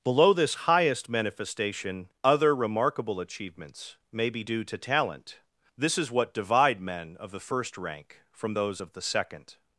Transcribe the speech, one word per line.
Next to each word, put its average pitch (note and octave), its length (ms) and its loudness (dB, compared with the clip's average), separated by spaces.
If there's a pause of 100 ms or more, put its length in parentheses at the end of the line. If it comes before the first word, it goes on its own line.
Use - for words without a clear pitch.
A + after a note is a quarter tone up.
Below D3 300 6
this E3+ 320 0
highest E3 440 4
manifestation G2+ 1000 -4 (140)
other D3 320 6
remarkable A2+ 640 0
achievements F2 800 -12 (140)
may A2+ 200 -2
be A2+ 120 -6
due A2 220 -2
to G#2 140 -8
talent. A#2+ 640 -4 (380)
This D#3+ 220 0
is D3 100 -2
what A#2+ 240 0
divide A2+ 480 2
men F2 380 -8
of G2 140 -14
the F#2+ 80 -10
first - 360 -6
rank D#2 440 -12 (100)
from G#2+ 240 -6
those G2+ 300 -2
of E2+ 100 -10
the F#2 100 -14
second. - 540 -6 (240)